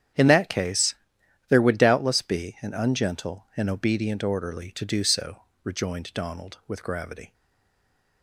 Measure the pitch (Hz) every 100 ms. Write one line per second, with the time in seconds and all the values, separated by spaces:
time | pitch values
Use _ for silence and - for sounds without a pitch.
0 | _ - 139 160 185 - 90 98 - -
1 | _ _ _ _ _ 127 117 110 117 120
2 | 131 123 - 87 87 - 104 101 120 127
3 | 101 87 87 90 _ - 101 95 113 110
4 | 107 101 101 98 87 87 90 - 101 107
5 | 98 - - - _ _ - 90 95 87
6 | 82 - 85 85 92 - - 101 - 87
7 | 85 - - _ _ _ _ _ _ _
8 | _ _